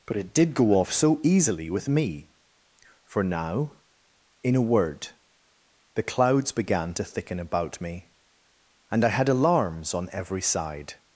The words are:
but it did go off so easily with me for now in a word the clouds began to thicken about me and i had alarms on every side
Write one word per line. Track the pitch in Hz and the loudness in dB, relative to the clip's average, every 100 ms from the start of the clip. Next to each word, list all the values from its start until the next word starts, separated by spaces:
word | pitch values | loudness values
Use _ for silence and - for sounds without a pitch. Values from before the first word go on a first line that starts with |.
but | - 107 | -4 -6
it | 92 | -2
did | - 165 | 2 2
go | 135 113 | 4 4
off | 98 90 | 6 4
so | - 156 151 | 2 2 4
easily | 160 190 139 85 80 | 4 4 2 -2 -4
with | 92 - | -4 0
me | 143 127 73 - _ _ _ _ _ _ _ | 0 0 -6 -14 _ _ _ _ _ _ _
for | _ 104 | _ -2
now | 92 85 82 101 151 - _ _ _ _ _ _ | 0 -2 -2 -4 -4 -8 _ _ _ _ _ _
in | 127 | 0
a | 127 | 2
word | 113 113 82 73 - _ _ _ _ _ _ _ _ | 4 4 2 -4 -16 _ _ _ _ _ _ _ _
the | - | -6
clouds | - - 127 139 131 | -6 0 2 2 0
began | - 104 92 82 | -4 0 -2 -2
to | 87 | -6
thicken | 101 - - 90 | -8 -8 -8 -10
about | 85 87 80 - | -4 -4 -4 -8
me | 87 85 - _ _ _ _ _ _ _ _ | -10 -10 -16 _ _ _ _ _ _ _ _
and | 113 | 0
i | 113 | 2
had | 117 135 | 2 2
alarms | 127 156 170 95 82 80 | 2 4 2 0 -4 -6
on | 90 90 | -6 -6
every | 98 90 95 | -8 -6 -4
side | - 92 80 73 73 - _ | -2 -2 -4 -10 -14 -18 _